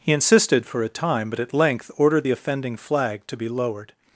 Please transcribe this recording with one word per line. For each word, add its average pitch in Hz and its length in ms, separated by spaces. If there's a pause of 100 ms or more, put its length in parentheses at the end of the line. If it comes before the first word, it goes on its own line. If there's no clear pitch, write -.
He 156 100
insisted 147 520
for 123 160
a 113 80
time, 120 400
but 113 100
at 120 140
length 143 420
ordered 147 300
the 131 100
offending 131 460
flag 117 500
to - 80
be 113 140
lowered. 117 440 (220)